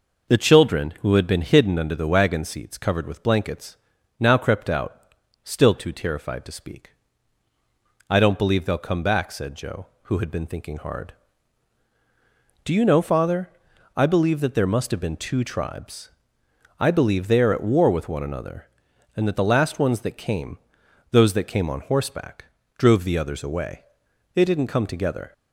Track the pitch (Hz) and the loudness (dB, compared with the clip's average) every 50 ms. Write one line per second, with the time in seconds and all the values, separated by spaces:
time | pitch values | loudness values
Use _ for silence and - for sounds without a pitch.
0 | _ _ _ _ _ _ 123 113 - - 156 156 143 113 90 76 73 76 - - | _ _ _ _ _ _ 0 2 4 6 6 6 6 6 0 -4 -4 -6 -8 -4
1 | - 104 98 98 90 87 98 87 82 - - 151 123 98 90 82 80 78 78 76 | 0 2 4 4 4 2 0 -2 2 4 4 4 6 4 0 -2 -2 -4 -4 -4
2 | 80 78 85 95 98 90 85 80 78 - - 76 53 - - - - 107 87 82 | -2 2 2 2 2 2 0 -4 -6 -8 -10 -14 -14 -14 -16 -6 -4 -4 -4 -4
3 | 76 - - - _ 117 113 107 98 - 76 - - - - _ _ _ _ _ | -6 -8 -14 -6 _ 0 0 0 0 -4 -10 -12 -14 -20 -20 _ _ _ _ _
4 | _ _ _ _ 117 117 127 123 - - 110 - - - 82 71 - - - _ | _ _ _ _ 2 2 2 2 2 0 0 0 -2 -4 -4 -4 -4 -6 -10 _
5 | _ _ _ _ _ _ _ _ _ - - - 143 117 92 - - 85 80 - | _ _ _ _ _ _ _ _ _ -14 0 4 4 4 4 2 -6 -10 -10 -6
6 | - 87 78 73 - - 62 65 - - - - _ - - - _ _ _ _ | -6 -6 -6 -6 -8 -10 -10 -10 -12 -14 -18 -16 _ -16 -18 -18 _ _ _ _
7 | _ _ _ _ _ _ _ _ _ _ _ _ _ _ _ _ _ _ _ _ | _ _ _ _ _ _ _ _ _ _ _ _ _ _ _ _ _ _ _ _
8 | _ _ 101 101 107 104 98 - 104 95 98 95 87 - 87 82 - - 92 87 | _ _ 2 4 4 4 2 2 0 0 0 0 0 -2 -6 -6 -4 -6 -6 -2
9 | 80 98 107 95 - - - - 73 69 71 - - 71 - - - _ _ _ | 0 0 0 0 -2 -6 -12 -12 -12 -12 -12 -12 -12 -12 -12 -14 -16 _ _ _
10 | _ - 110 85 87 78 80 85 82 - - 82 - - 76 76 - 73 71 - | _ -4 -4 -4 -4 -4 -6 -8 -8 -8 -10 -12 -10 -10 -12 -10 -10 -10 -10 -10
11 | - - - _ _ _ _ _ _ _ _ _ _ _ _ _ _ _ _ _ | -12 -14 -20 _ _ _ _ _ _ _ _ _ _ _ _ _ _ _ _ _
12 | _ _ _ _ _ _ _ _ _ _ _ _ _ - 160 208 240 214 147 160 | _ _ _ _ _ _ _ _ _ _ _ _ _ -2 0 2 4 4 4 4
13 | 170 - 170 160 165 170 175 180 185 - _ _ _ _ _ _ _ _ _ - | 2 2 0 0 0 0 -2 -4 -6 -10 _ _ _ _ _ _ _ _ _ 0
14 | 135 156 185 170 160 160 160 147 147 131 - 113 98 92 101 123 - - - 87 | 2 2 4 2 2 2 0 0 -2 -2 0 0 2 2 2 0 0 -2 -6 -4
15 | 85 82 80 - - - 135 127 123 - - 90 78 - - - - - - - | -4 -6 -6 -8 -8 -4 -4 -4 -4 -4 -6 -6 -6 -6 -10 -14 -16 -16 -18 -20
16 | - _ _ _ _ _ _ _ _ _ _ _ _ _ _ _ - 151 175 165 | -20 _ _ _ _ _ _ _ _ _ _ _ _ _ _ _ 0 2 4 4
17 | 135 107 101 92 92 101 113 120 123 110 92 - 82 104 127 160 175 127 90 80 | 2 2 2 0 2 2 4 4 4 4 2 0 0 0 2 4 4 4 2 0
18 | 76 - 82 73 71 71 71 64 55 50 50 - - _ _ _ _ _ _ _ | -4 -4 -6 -6 -6 -6 -8 -8 -10 -12 -14 -16 -18 _ _ _ _ _ _ _
19 | _ _ _ - 110 104 101 - 98 101 117 131 156 151 - - 147 131 123 110 | _ _ _ -4 -2 -2 0 0 2 2 4 2 2 0 0 -2 0 0 0 -2
20 | - 98 - - - - 110 87 69 57 - _ _ _ _ _ _ _ _ _ | -4 -8 -10 -6 -6 -4 -4 -4 -6 -10 -14 _ _ _ _ _ _ _ _ _
21 | _ _ - 120 113 107 95 107 92 - - 104 90 78 67 71 - - 131 139 | _ _ 6 6 6 6 2 -2 -4 -2 -2 -2 -2 -2 -4 -8 -6 -2 -2 -2
22 | 131 - _ - - - - - - _ _ _ _ _ _ - 127 120 113 98 | -2 -4 _ -14 -16 -16 -20 -20 -20 _ _ _ _ _ _ 2 6 6 6 6
23 | 90 92 85 82 76 71 71 69 - 71 76 87 76 50 50 - _ _ _ _ | 2 -2 -2 -2 -2 -4 -8 -8 -8 -8 -6 -6 -8 -8 -12 -18 _ _ _ _
24 | _ _ _ _ _ _ _ 180 180 180 180 156 135 117 - 127 107 - 98 85 | _ _ _ _ _ _ _ 0 2 2 2 -2 -2 -2 -2 -2 -2 -2 -4 -4
25 | 95 87 67 50 - - _ _ _ _ | -4 -4 -4 -6 -14 -16 _ _ _ _